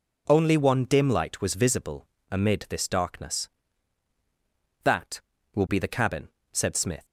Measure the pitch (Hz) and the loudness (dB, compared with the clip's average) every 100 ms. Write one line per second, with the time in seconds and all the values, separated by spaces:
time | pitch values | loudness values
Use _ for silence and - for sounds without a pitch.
0 | _ _ - 151 160 156 139 131 123 139 | _ _ 2 4 6 4 4 2 2 2
1 | 139 98 80 - 95 92 123 92 78 71 | 4 2 0 -4 -6 2 2 0 -6 -10
2 | _ _ _ 95 104 98 - 85 - 95 | _ _ _ -2 0 0 -4 -8 -4 -2
3 | 87 - 67 - - _ _ _ _ _ | -2 -6 -10 -8 -10 _ _ _ _ _
4 | _ _ _ _ _ _ _ _ 139 101 | _ _ _ _ _ _ _ _ -2 -2
5 | - - _ _ _ - 95 98 90 - | -4 -18 _ _ _ -4 -2 -2 -2 -2
6 | 110 80 - _ _ - 95 - 101 76 | -4 -4 -12 _ _ -6 -4 -4 -6 -8
7 | _ | _